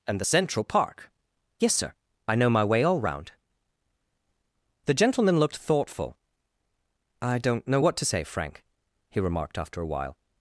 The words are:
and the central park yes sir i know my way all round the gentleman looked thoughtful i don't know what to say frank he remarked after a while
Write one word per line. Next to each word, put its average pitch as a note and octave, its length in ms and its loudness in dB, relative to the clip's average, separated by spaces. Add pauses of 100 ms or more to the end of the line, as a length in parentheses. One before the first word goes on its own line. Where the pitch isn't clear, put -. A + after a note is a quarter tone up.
and G2+ 120 -2
the F#2+ 60 -4
central D#3 420 0
park - 460 -2 (480)
yes A3+ 160 0
sir - 200 -4 (320)
i A2 80 0
know A#2+ 160 4
my A2 140 4
way A2 200 2
all F3 160 2
round E2 320 -6 (1500)
the D3 80 2
gentleman G3 460 4
looked D3+ 160 2
thoughtful A2 600 -2 (1040)
i B2 180 -2
don't A#2+ 280 -2
know C3+ 140 2
what D#3+ 180 2
to - 80 -6
say F2 180 -2
frank - 420 -8 (440)
he G#2 120 -4
remarked E2+ 380 -4
after E2 220 -8
a E2 60 -6
while C#2 300 -6 (240)